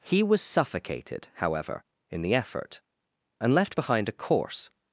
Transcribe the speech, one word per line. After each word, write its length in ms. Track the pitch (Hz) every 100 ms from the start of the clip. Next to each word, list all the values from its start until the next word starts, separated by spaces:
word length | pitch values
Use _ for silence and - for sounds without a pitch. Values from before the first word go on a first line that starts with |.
He 220 | - 190
was 180 | 208 208
suffocated, 840 | - - 143 85 - 65 - - -
however, 480 | - 85 78 78 - _ _ _
in 120 | 85
the 140 | 85
effort, 460 | 127 - - - - _ _ _ _ _ _
and 140 | 113
left 240 | 143 202
behind 340 | - 135 117 107
a 40 |
corse. 560 | - - 135 - - - _ _